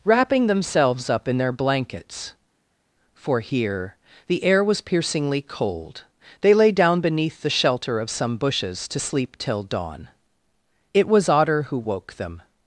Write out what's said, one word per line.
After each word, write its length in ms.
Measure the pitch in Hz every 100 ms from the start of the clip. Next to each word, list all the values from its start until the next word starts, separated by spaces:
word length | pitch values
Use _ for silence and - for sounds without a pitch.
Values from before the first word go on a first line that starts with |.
Wrapping 440 | 196 233 262 262 233
themselves 640 | 196 180 170 135 127 123
up 160 | 117 -
in 100 | 127
their 140 | 127
blankets, 800 | 123 135 135 120 90 - - - _ _ _ _ _ _ _ _
for 280 | _ - 123
here 560 | 110 131 107 98 92 _ _ - -
the 160 | 180
air 220 | 196 190
was 160 | 202 202
piercingly 640 | - 175 160 160 143 139
cold, 640 | - - 107 85 80 - _ _ - -
they 140 | 196
lay 160 | 208 220
down 320 | 196 170 175
beneath 400 | 170 156 156 -
the 80 | 147
shelter 500 | - 147 123 - 113
of 120 | 113
some 280 | - 120 113
bushes 500 | 139 131 95 90 -
to 100 | 143
sleep 400 | - 147 127 _
till 260 | - 104
dawn. 460 | 98 104 85 76 - _ _ _ _ _ _ _ _
It 140 | 196 202
was 220 | 214 175
Otter 340 | 151 156 151
who 160 | 139 135
woke 360 | 110 98 -
them. 280 | - 90 85 _ _